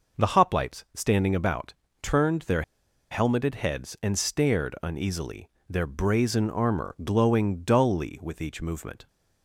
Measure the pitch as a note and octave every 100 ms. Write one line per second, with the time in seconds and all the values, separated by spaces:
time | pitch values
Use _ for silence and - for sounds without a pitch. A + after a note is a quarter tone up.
0 | _ - C3+ F#3+ F3+ F2 C2 - - -
1 | - G2+ F#2+ F#2+ F#2 C2+ - _ _ _
2 | - D3 D3+ D#3+ - E2+ D#2 _ _ _
3 | _ - A#2+ A#2+ C#3 - E2+ C2+ B1+ -
4 | G#2 G2 - - D3 G2+ C2 - E2+ D2+
5 | G2 E2+ C2+ G1+ - _ _ F2+ D#2+ C#2
6 | G2 A2 A#2+ A2 G#2+ - A#2 F#2+ G1+ -
7 | E2+ G#2 A#2 A#2 G#2 F2+ F2 D3 B2+ F2+
8 | D2 - D#2 D#2+ D#2 - E2 D#2+ - -
9 | - _ _ _